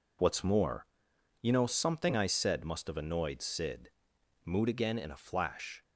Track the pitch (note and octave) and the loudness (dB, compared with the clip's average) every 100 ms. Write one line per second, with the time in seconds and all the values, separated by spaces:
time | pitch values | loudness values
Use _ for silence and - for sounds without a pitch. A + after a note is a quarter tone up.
0 | _ _ F2 - F#2 G#2 D2+ A1 - _ | _ _ 4 4 2 4 2 -2 -12 _
1 | _ _ _ _ A#2 B2+ B2 - E3 D#3+ | _ _ _ _ 2 2 2 2 0 0
2 | F3 A2+ F#2+ - G#2 D2 D#2+ D#2 - D2+ | 0 2 2 2 2 0 -2 -6 -4 -6
3 | D2+ E2+ D#2 C2+ - - D#2+ A#1 - _ | -2 -2 -2 -4 -8 -4 -4 -6 -14 _
4 | _ _ _ _ - F#2+ A2+ B2 A2 A2+ | _ _ _ _ -4 0 0 0 -2 -2
5 | D2+ D2 - F#2 E2 - - - _ | -6 -12 -4 -2 -2 -4 -12 -14 _